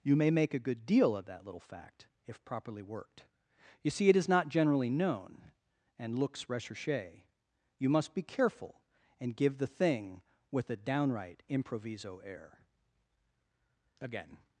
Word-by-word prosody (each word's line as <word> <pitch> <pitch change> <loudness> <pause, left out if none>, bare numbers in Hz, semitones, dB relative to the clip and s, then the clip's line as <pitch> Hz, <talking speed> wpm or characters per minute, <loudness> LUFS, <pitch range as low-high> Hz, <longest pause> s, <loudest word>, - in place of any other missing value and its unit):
You 140 0 +5
may 155 +1 +5
make 155 -2 +3
a 140 - 0
good 120 -2 -5
deal 225 - +6
of 100 -2 -8
that - - -15
little - - -12
fact - - -19 0.2
if - - -16
properly 105 -3 -9
worked. 105 +2 -14 0.6
You 150 - +1
see 200 +4 +4
it 195 - +10
is 190 -1 +3
not 180 -4 +5
generally 145 -5 +3
known, 140 - -2 0.5
and 115 0 -6
looks 140 +1 -2
recherché. 120 - -5 0.5
You 135 - +1
must 155 +1 +2
be 190 - -2
careful 240 +5 -2 0.4
and 120 -2 -5
give 140 +1 +2
the 135 -1 -1
thing 110 - -1 0.3
with 130 -4 -2
a 120 - -3
downright 115 -5 -2
improviso 110 -7 -6
air. 95 -1 -16 1.3
"Again. - - -10
135 Hz, 150 wpm, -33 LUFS, 110-155 Hz, 1.3 s, it